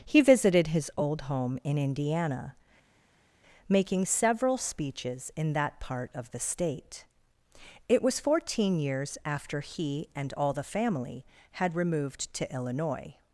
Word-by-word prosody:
He 300 - +8
visited 210 - +7
his 155 -2 -1
old 150 +1 0
home 130 -2 -3
in 145 -2 0
Indiana, 145 -1 -2 1.1
making 190 -1 +3
several 235 +7 +3
speeches 130 - -5
in 155 -1 -1
that 145 -1 -1
part 125 -1 -7
of 125 0 -10
the 120 - -9
State. 160 +1 -3 0.8
It 240 0 +5
was 255 0 +2
fourteen 240 - +2
years 140 -1 -3
after 145 0 -4
he 150 0 -5
and 140 -1 -5
all 145 -1 +1
the 145 +1 -5
family 135 - -3 0.3
had 180 -2 -1
removed 160 -6 -2
to - - -4
Illinois. 130 +5 -4
150 Hz, 135 wpm, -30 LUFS, 135-185 Hz, 1.1 s, He